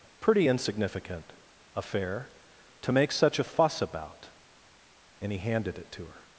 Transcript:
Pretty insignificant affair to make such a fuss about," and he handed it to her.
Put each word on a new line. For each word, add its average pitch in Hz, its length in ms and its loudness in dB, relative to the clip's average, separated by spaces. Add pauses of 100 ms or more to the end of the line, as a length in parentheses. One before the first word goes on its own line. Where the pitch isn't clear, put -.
(180)
Pretty 202 300 6
insignificant 101 840 -2 (420)
affair 98 540 -4 (520)
to 127 120 0
make 135 220 4
such - 260 4
a 135 60 0
fuss - 380 2
about," 80 480 -8 (920)
and 101 100 -4
he 101 80 -4
handed 98 400 -2
it - 140 -16
to 85 140 -14
her. - 200 -20 (120)